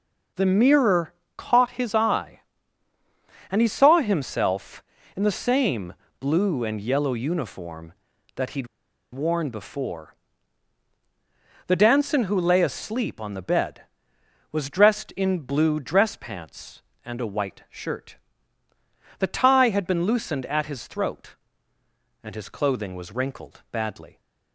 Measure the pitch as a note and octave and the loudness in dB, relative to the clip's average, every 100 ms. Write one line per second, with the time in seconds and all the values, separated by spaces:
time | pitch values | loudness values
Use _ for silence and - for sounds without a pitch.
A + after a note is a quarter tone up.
0 | _ _ _ - F#3+ F#3+ B3+ D4 A#3+ F3+ | _ _ _ 0 2 4 6 6 4 2
1 | D#3+ _ _ - - A#3+ B3 - A#3+ A3 | 0 _ _ -20 2 4 4 -2 -2 0
2 | A3 C3+ D2+ D2+ _ _ _ _ _ _ | 2 0 -4 -18 _ _ _ _ _ _
3 | _ _ _ - - G3+ A#3 - C#4+ E4+ | _ _ _ -20 -4 0 0 6 6 6
4 | A3 F3+ C3 - G2+ F#2+ - - _ _ | 4 -2 -2 0 0 0 -6 -20 _ _
5 | _ - G#3 - - C4 A#3+ A#2 F2+ - | _ -2 -2 0 0 2 2 -2 -6 -12
6 | _ _ C#3 D#3+ G3+ C#3 A2 G#2+ G#2+ C#3 | _ _ 0 2 2 0 -2 -2 0 0
7 | C#3+ A#2+ C3+ F3+ A#2 - E2+ D#2+ E2 _ | 0 -2 -2 -2 -4 -8 -10 -10 -14 _
8 | _ _ _ - C3 C#3 B2 _ _ _ | _ _ _ -6 -6 -6 -8 _ _ _
9 | _ B2+ D#3 E3+ D3+ A2 - C#3 A#2+ E2+ | _ -6 -2 0 -2 -6 -8 -6 -6 -6
10 | D2+ _ _ _ _ _ _ _ _ _ | -12 _ _ _ _ _ _ _ _ _
11 | _ _ _ _ _ - - F3 G#3+ C#4+ | _ _ _ _ _ -20 -2 4 6 4
12 | C#4+ C#4+ F#3 G3 F3 F3+ D#3+ - - A#3 | 2 0 0 0 2 4 2 -2 -6 -4
13 | F#3 - G#2+ G2 F#2 E3+ E2+ - - _ | -4 -6 -8 -6 -2 0 0 -8 -20 _
14 | _ _ _ _ _ D3+ C#3 F#3 G#3 G#3 | _ _ _ _ _ -6 -6 4 4 4
15 | - - F#3+ F#3 C3 C#3+ D#3+ D3+ C3+ F3+ | -10 -4 -2 -2 -2 0 2 0 0 0
16 | G#3+ - - F#2+ D#2+ - - - _ _ | 0 -4 -10 -10 -10 -16 -20 -20 _ _
17 | B2+ A#2+ A2+ G2+ G2 - - - - B2+ | -10 -6 -4 -4 -6 -8 -20 -12 -8 -8
18 | - - _ _ _ _ _ _ _ _ | -10 -20 _ _ _ _ _ _ _ _
19 | _ - F#3+ - C4 C4 B3 G3 F3+ F3 | _ -6 -6 2 4 6 4 0 -2 0
20 | F#3 A#3 - C#3 B2+ D3 D3+ C#3 - G3+ | 0 -2 -2 -6 -2 -4 -4 -10 -10 -4
21 | F3 D#2+ - - _ _ _ _ _ _ | -4 -6 -20 -20 _ _ _ _ _ _
22 | _ _ A2 G#2 - - C#3+ B2 G2+ F#2 | _ _ -12 -12 -12 -2 0 0 -4 -8
23 | F2 G#2 C3 - D2+ - _ - A2 G#2 | -8 -6 -6 -6 -16 -16 _ -6 -6 -8
24 | D#2 _ _ _ _ | -20 _ _ _ _